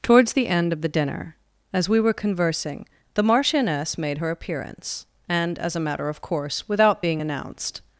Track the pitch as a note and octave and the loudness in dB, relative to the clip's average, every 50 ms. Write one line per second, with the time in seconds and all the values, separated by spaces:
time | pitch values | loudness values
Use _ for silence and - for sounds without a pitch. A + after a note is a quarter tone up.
0 | - - A#3 B3 B3 A3+ - C#4 B3 - F3 F3 E3+ E3+ E3 D3+ D#3 D#3+ - D#3+ | 6 8 8 8 8 6 2 0 0 2 2 2 2 0 0 -2 -4 -2 0 0
1 | D3 C#3 - - - E3 - _ _ _ _ _ _ _ - F#3 F3 F3+ A3 A3 | 0 0 -4 -6 -10 -12 -14 _ _ _ _ _ _ _ -2 -2 0 2 2 4
2 | G#3+ A3+ G#3+ - - G#3 F#3+ F3 F3 E3 D#3+ - - D3+ C#3+ - - _ _ _ | 4 2 0 0 -2 -2 0 0 0 0 0 -2 -6 -8 -8 -10 -14 _ _ _
3 | _ _ _ - G#3 A3 A3+ C4 C#4 - - D4 B3+ F#3+ D3+ C#3+ D#3 - - - | _ _ _ 0 4 4 4 4 4 2 0 2 2 2 0 -2 -2 -4 -6 -4
4 | D#3+ D3 D3 D3+ E3 D#3+ E3 _ - - E3 C#3 - - - - - - - - | -4 -4 -4 -2 -4 -4 -4 _ -6 -6 -6 -6 -6 -10 -12 -14 -12 -12 -12 -12
5 | - _ _ _ _ - F3 E3+ E3+ E3+ E3+ - - E3+ D#3+ E3 D#3+ D3+ D3 - | -14 _ _ _ _ -4 -2 -2 0 -2 -4 -4 -4 -4 -2 -2 -2 -2 -4 -4
6 | D3 D3+ D3+ - - - F3 D3+ C#3+ C#3+ - - - - G#3 G3 G#3+ G#3+ F#3+ - | -4 -6 -6 -8 -6 -4 -4 -4 -4 -6 -8 -8 -6 -4 2 4 4 4 4 2
7 | - E3+ D#3+ D#3 D#3 D3+ D3 C3+ - - - - - - - - _ _ _ | 0 -2 -2 0 -2 -4 -4 -6 -8 -10 -12 -10 -10 -10 -10 -12 _ _ _